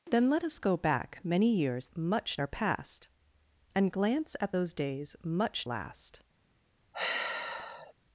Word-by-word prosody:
Then 240 +2 +6
let 315 +4 +3
us 320 -2 -1
go 190 -4 +3
back 155 -2 0
many 190 +7 +5
years 130 -7 0
much 175 +7 0
are 140 - 0
past, - - -2 0.7
And 195 -1 +4
glance 235 +12 +1
at 200 -2 -2
those 180 -2 0
days 145 -1 -4
much 175 +7 0
last. - - -7
185 Hz, 125 wpm, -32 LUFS, 160-225 Hz, 0.7 s, Then